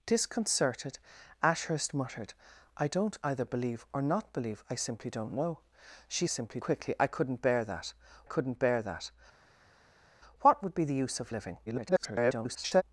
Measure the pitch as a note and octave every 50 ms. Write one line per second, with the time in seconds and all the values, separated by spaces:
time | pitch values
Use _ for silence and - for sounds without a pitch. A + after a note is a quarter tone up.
0 | _ - A3+ A3+ - - - A#3+ G#3+ - - - D#3 C3 A#2 - - C#3 - -
1 | - - - - - - - _ - D#3+ E3 - - - E3 D3 - - - C#3+
2 | C3 B2 - - G#2+ - - _ - - - - - _ _ - D3 D3+ - F3+
3 | G#3 G#3+ - - - D3 C#3 B2 B2 - - B2 B2 B2 A#2 A2+ - _ - C#3
4 | C#3 C#3+ E3 A3 - - - D3 A#2+ A2+ G#2+ - - - B2+ A#2+ - - A#2+ -
5 | - B2 - A#2 A2 B2 - B2+ D#3 F3 D#3+ - _ _ _ - - - - -
6 | - _ - - F3 D#3+ - - A#2 G#2+ - B2+ - - D3 - - - - -
7 | C#3+ C3+ - - D#3 B2+ B2+ A#2 - C3 B2 A#2+ A2+ G#2+ F#2 A2 - - - _
8 | - - - - - - - E3 C3 C3 B2 - C3 B2 B2 A#2 A2 G#2 E2+ E2
9 | - - _ _ - - - - - - - - - - - - - - _ -
10 | - - - - - - - - - C#4 C#4 - G3+ F#3 - F#3 D#3+ C#3+ C#3+ C3+
11 | C3 B2 - - B2 - A#2 G#2+ - F#2+ F2 - - A2 A2+ B2 A2 - F#3 -
12 | - - G#2+ A#2 A#2+ B2 - A#2 A2+ B2+ - - - - - F#3 - _